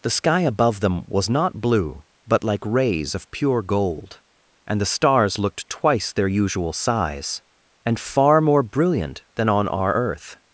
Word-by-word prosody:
The - - -1
sky 160 +10 +2
above 115 - +1
them 90 -4 -1
was 100 +1 -1
not 145 -1 0
blue, 110 -9 -1 0.2
but - - +2
like 105 -1 -2
rays 105 - 0
of - - -9
pure 135 -5 0
gold, 100 -5 -3 0.4
and 105 -1 -2
the - - +1
stars 105 0 +3
looked 100 -1 -4
twice - - 0
their 100 - 0
usual 95 -4 -1
size, 85 - -2 0.4
and 115 -2 0
far 145 +3 +4
more 145 -2 +4
brilliant 130 - -1
than 115 -1 0
on 105 -1 +2
our 95 +1 0
earth. - - -4
105 Hz, 165 wpm, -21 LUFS, 95-130 Hz, 0.4 s, far